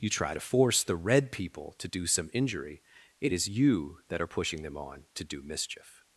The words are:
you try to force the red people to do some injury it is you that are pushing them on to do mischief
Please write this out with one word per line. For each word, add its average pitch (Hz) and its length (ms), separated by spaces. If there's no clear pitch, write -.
you 107 80
try 76 240
to 78 60
force 127 440
the 95 120
red 120 360
people 82 460
to - 100
do 90 220
some 80 260
injury 92 500
it 117 120
is 90 160
you 101 580
that 85 160
are 82 60
pushing 85 340
them 73 160
on 71 280
to - 80
do 73 180
mischief - 640